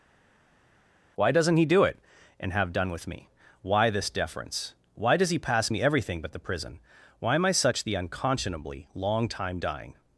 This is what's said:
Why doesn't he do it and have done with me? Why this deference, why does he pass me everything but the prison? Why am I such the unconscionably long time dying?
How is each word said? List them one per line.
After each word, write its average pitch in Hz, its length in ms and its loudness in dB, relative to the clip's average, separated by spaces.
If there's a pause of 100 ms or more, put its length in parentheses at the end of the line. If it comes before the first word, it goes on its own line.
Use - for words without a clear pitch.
(1160)
Why 104 160 4
doesn't 165 240 4
he 165 100 6
do 170 180 6
it 85 140 0 (400)
and 92 140 -6
have 92 220 0
done 92 160 0
with - 180 -8
me? - 220 -12 (320)
Why 104 280 4
this 101 200 -2
deference, - 640 -6 (200)
why 117 220 2
does 175 140 0
he 170 80 -2
pass 113 340 0
me 107 100 -2
everything 113 400 0
but 82 120 -10
the 87 80 -10
prison? 82 400 -8 (400)
Why 117 160 2
am 180 100 2
I 190 60 2
such - 320 0
the 107 100 -2
unconscionably 87 1000 -4
long 104 340 0
time 92 320 -6
dying? 76 340 -6 (240)